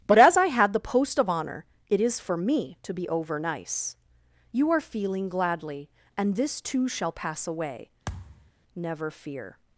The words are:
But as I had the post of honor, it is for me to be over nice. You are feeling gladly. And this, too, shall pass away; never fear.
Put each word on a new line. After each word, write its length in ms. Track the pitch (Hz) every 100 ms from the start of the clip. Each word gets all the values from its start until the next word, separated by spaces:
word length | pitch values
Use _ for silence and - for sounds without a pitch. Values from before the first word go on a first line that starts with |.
| -
But 100 | 208
as 200 | 285 359
I 100 | 370
had 260 | 240 202
the 60 | 214
post 380 | - 247 277 -
of 100 | 196
honor, 360 | 170 151 - - _ _
it 120 | 196
is 180 | 233 226
for 180 | - 170
me 400 | 190 294 135 160
to 100 | -
be 140 | 180 175
over 300 | 165 160 151
nice. 560 | 165 139 87 - - - _ _ _ _ _
You 180 | 233 302
are 100 | 320
feeling 480 | - 220 196 190 190
gladly. 600 | 180 175 170 151 143 147 _ _ -
And 180 | 202
this, 260 | 190 294 -
too, 260 | - 262 254
shall 240 | - 165
pass 360 | - 170 156 -
away; 440 | 160 151 117 - _ - - - - - _ _ 180
never 340 | 170 160 156
fear. 480 | - 151 135 98 - _